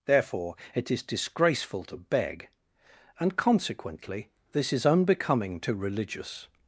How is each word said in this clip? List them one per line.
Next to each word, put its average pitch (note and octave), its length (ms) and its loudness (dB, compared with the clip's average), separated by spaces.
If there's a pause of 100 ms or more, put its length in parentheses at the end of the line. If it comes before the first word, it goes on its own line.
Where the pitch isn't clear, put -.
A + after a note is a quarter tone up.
Therefore G#2 480 2 (180)
it B2 180 -2
is A#2 120 0
disgraceful - 800 -2
to F#2 120 -14
beg: F2 500 -4 (720)
and F#3 160 0
consequently - 920 -2 (240)
this D3 180 0
is C3 140 0
unbecoming D3 760 4
to A2+ 160 -2
religious. G2+ 720 -6 (200)